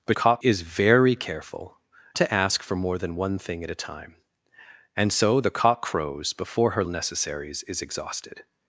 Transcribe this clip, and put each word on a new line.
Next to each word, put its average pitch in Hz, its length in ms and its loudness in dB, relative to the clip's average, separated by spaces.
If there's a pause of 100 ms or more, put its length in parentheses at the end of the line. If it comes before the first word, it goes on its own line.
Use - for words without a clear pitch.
But 110 120 2
cock 117 320 4
is 101 240 4
very 117 520 6
careful - 640 -10 (380)
to - 180 2
ask 98 280 0
for - 140 -4
more 90 220 -2
than 85 180 -6
one 95 220 -2
thing 85 260 -8
at 80 60 -8
a 80 60 -6
time, 78 400 -14 (800)
and 104 160 2
so 117 280 2
the 107 100 0
cock - 320 2
crows 73 520 -4
before 110 380 0
her 98 140 0
necessaries 73 800 -6
is - 180 -8
exhausted. - 600 -12 (260)